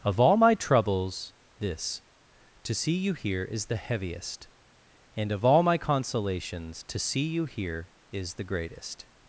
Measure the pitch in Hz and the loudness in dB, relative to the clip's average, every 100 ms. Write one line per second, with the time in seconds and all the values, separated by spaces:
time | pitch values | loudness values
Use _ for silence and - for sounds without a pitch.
0 | 104 98 127 214 226 226 - 127 104 95 | 0 4 6 8 6 6 6 4 6 0
1 | 92 - - _ _ _ 101 78 - - | 0 -6 -14 _ _ _ -6 -4 -8 -10
2 | _ _ _ _ _ _ - 117 156 175 | _ _ _ _ _ _ -6 -4 -2 0
3 | 196 165 104 92 92 110 - 113 - 117 | -2 -2 -2 -2 -2 -6 -4 -6 -4 -4
4 | 92 87 - - - _ _ _ _ _ | -4 -6 -10 -12 -18 _ _ _ _ _
5 | _ - 104 104 120 151 175 170 - 139 | _ -6 -2 2 6 6 6 0 0 0
6 | 127 120 101 90 - 87 82 80 - 101 | 0 -2 -2 -4 -6 -10 -10 -12 -8 -6
7 | - 131 156 165 160 - 90 82 85 _ | -4 -2 -2 -4 -6 -4 -6 -6 -10 _
8 | _ 98 90 - 95 92 82 - - - | _ -8 -8 -8 -4 -4 -4 -10 -14 -16
9 | - _ | -18 _